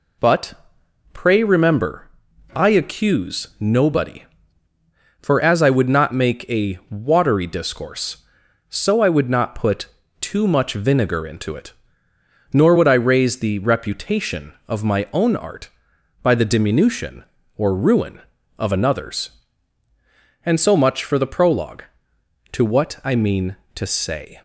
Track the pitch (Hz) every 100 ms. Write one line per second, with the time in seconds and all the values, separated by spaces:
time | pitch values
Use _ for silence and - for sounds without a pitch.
0 | _ _ 120 - - - _ _ _ _
1 | _ - 180 202 220 175 165 147 87 -
2 | - _ _ _ - 139 196 202 143 -
3 | 214 151 87 - - _ 107 120 151 113
4 | 82 - - _ _ _ _ _ _ _
5 | _ _ - 143 160 170 147 131 127 139
6 | 143 127 127 120 - 117 101 90 _ 104
7 | 120 165 165 101 87 87 - - 78 -
8 | - - _ _ _ _ _ - - 226
9 | 202 156 123 123 117 - 110 101 - _
10 | _ _ - 202 214 151 127 104 107 139
11 | 95 82 80 80 - 71 - _ _ _
12 | _ _ _ _ _ 135 160 170 151 127
13 | 120 131 127 - 110 101 104 113 104 101
14 | - 208 - 80 73 _ - 107 107 101
15 | 98 160 240 202 - - - _ _ _
16 | _ _ 131 120 110 117 104 117 233 -
17 | 69 64 _ _ _ - 101 95 139 233
18 | 85 - _ _ _ - 107 95 123 110
19 | 69 - - _ _ _ _ _ _ _
20 | _ _ _ _ - 165 - 190 131 -
21 | - 139 131 - 175 120 78 - - _
22 | _ _ _ _ _ - 113 123 156 -
23 | 135 123 104 98 92 98 _ - 95 -
24 | - 78 - -